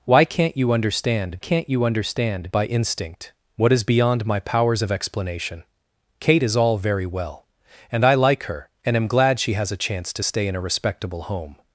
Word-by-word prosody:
Why 130 +5 +8
can't 165 -2 -1
you 125 -2 +2
understand 110 -4 -1
can't 165 - -2
you 125 -2 +1
understand, 110 -4 -2
by 105 +1 +1
instinct, 110 -7 -4 0.2
what 115 +3 +4
is 125 -4 +3
beyond 120 0 +2
my 105 -2 -1
powers 115 +2 +1
of 110 -2 -2
explanation, 90 -4 -5 0.6
Kate 160 +1 +5
is 120 -2 +1
all 115 -2 +3
very 100 -1 -1
well, 90 -2 -8 0.5
and 115 0 -1
I 130 +2 +7
like 135 +1 +3
her, - - -9
and 120 -2 +1
am 110 -1 0
glad 130 +1 +4
she 115 - 0
has 105 -1 -2
a 100 - -5
chance 90 -1 -4
to - - -6
stay 105 -3 0
in 95 - -3
a 90 - -4
respectable 90 -1 -3
home. 80 -6 -8
110 Hz, 195 wpm, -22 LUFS, 95-120 Hz, 0.6 s, Why